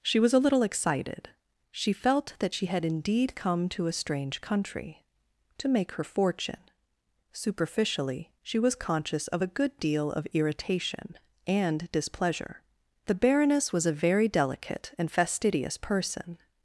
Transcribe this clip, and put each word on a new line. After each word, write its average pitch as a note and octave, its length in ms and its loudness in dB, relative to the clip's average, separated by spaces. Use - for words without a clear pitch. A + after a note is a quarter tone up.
She - 180 2
was A#3 140 6
a C4 60 8
little C4+ 240 6
excited; - 640 -2
she - 240 -2
felt C#4 460 2
that F3+ 160 -2
she - 140 -4
had F3 180 0
indeed G#3 500 0
come F3 340 0
to F3 180 -2
a E3 60 -2
strange C#3 460 -4
country, - 640 -4
to - 100 -6
make A#3 260 2
her D3+ 120 -4
fortune. - 560 -2
Superficially, D#3+ 1000 -2
she - 160 -4
was A#3 180 4
conscious D#3 520 -2
of F3 160 -2
a F#3 100 -2
good C#4 280 -2
deal D3+ 320 0
of D3+ 200 -4
irritation - 840 -2
and F3 440 0
displeasure; - 680 -2
the G#3+ 100 2
Baroness C#4+ 560 4
was E3 140 0
a E3 80 2
very F3+ 340 2
delicate - 720 -2
and E3+ 120 -2
fastidious - 680 0
person. - 640 -4